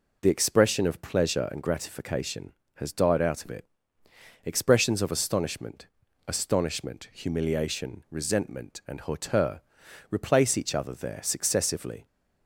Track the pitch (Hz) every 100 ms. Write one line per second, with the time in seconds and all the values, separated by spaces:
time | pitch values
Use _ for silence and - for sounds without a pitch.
0 | _ _ 98 82 - 110 107 - 92 -
1 | - 98 82 - 55 73 87 82 - -
2 | - 69 71 50 50 _ _ - 71 -
3 | 87 82 82 76 - 58 _ _ _ _
4 | _ - - _ 87 - - 120 - 104
5 | 98 82 - 101 82 - 57 - - _
6 | _ _ - - - 98 82 - 67 -
7 | - - 90 82 80 78 78 - 67 -
8 | _ 78 73 104 - 64 55 - - 69
9 | - 76 - 113 71 52 _ _ - -
10 | - 107 - 135 131 104 - 76 65 64
11 | 64 52 - - - 104 - 82 62 55
12 | - _ _ _